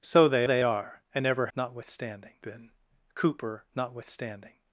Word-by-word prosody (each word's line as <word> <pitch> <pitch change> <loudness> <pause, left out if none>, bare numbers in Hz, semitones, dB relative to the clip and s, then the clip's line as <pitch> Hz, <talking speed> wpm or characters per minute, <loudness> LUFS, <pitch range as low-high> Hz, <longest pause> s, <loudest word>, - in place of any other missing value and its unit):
So 165 -2 +8
they 125 -4 +4
they 125 -1 +4
are 115 -4 -1
and 135 -1 0
ever 130 -2 +2
notwithstanding 120 -3 -6
been, 115 +1 -15 0.4
Cooper, 115 -9 -2
Notwithstanding. 120 -4 -6
120 Hz, 125 wpm, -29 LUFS, 110-130 Hz, 0.4 s, So